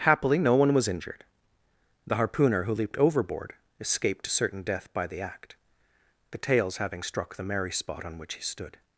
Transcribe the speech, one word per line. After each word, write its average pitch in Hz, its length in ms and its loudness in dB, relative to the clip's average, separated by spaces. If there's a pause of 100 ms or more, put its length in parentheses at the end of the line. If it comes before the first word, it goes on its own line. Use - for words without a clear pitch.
Happily 151 380 4
no 127 160 6
one 143 180 6
was 123 140 4
injured. - 380 -8 (800)
The 110 80 0
harpooner 110 500 2
who 110 80 -2
leaped 107 260 -4
overboard, 135 580 2 (260)
escaped - 460 -2
certain 98 360 -2
death 95 300 -2
by 90 140 -2
the 85 120 -8
act, - 380 -10 (760)
the - 60 -10
tails 110 400 0
having 92 260 -6
struck - 320 -6
the 101 80 -8
merry 95 300 -2
spot - 320 -6
on 82 120 -8
which 80 180 -12
he - 60 -16
stood. - 360 -10 (200)